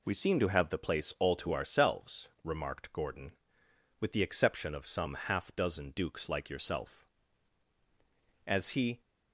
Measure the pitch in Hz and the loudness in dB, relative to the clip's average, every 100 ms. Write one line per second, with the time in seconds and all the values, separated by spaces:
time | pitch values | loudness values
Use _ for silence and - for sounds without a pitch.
0 | - 101 190 175 98 95 85 92 - 80 | 0 0 2 4 4 4 2 0 0 0
1 | - - 92 87 85 73 71 - 135 - | 0 2 2 2 0 -2 0 4 4 2
2 | - - - _ 82 78 71 67 - - | -8 -14 -14 _ -6 -4 -4 -6 -8 -4
3 | 73 69 69 _ _ _ _ _ _ _ | -4 -6 -14 _ _ _ _ _ _ _
4 | - 110 92 - 120 - 80 73 - - | -2 0 2 4 4 2 -6 -4 -2 -2
5 | 78 69 - 95 - - 90 82 71 69 | -2 -4 -2 -2 -2 -2 0 -2 -6 -4
6 | 85 - - 73 - 73 - 78 53 - | -4 -4 -4 -4 -4 -8 -4 -4 -6 -18
7 | _ _ _ _ _ _ _ _ _ _ | _ _ _ _ _ _ _ _ _ _
8 | _ _ _ _ - 98 - 139 120 120 | _ _ _ _ 0 0 2 0 0 -2
9 | _ _ _ | _ _ _